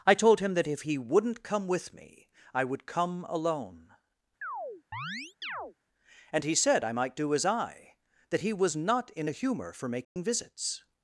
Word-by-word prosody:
I 195 +1 +11
told 215 +1 +8
him 195 -1 0
that 170 -2 +3
if 145 -1 -2
he 150 -1 -1
would 135 - +4
n't 235 -1 -3
come 205 -2 -2
with 180 -2 -1
me - - -22 0.3
I 130 - +3
would 135 +1 -5
come 175 0 -2
alone, 150 - -3 2.4
and 155 -1 +1
he 155 +2 +1
said 275 - +6
I 110 - -1
might 125 +2 -1
do 150 -1 -1
as 150 +4 +3
I 215 +4 -1 0.4
that 165 -2 +1
he 215 +5 0
was 190 -5 +2
not 235 +11 +1
in 155 -1 -4
a 155 - 0
humor 255 - -3
for 130 - -7
making 125 +9 -6
visits. 235 +4 -2
170 Hz, 180 wpm, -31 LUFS, 145-200 Hz, 2.4 s, I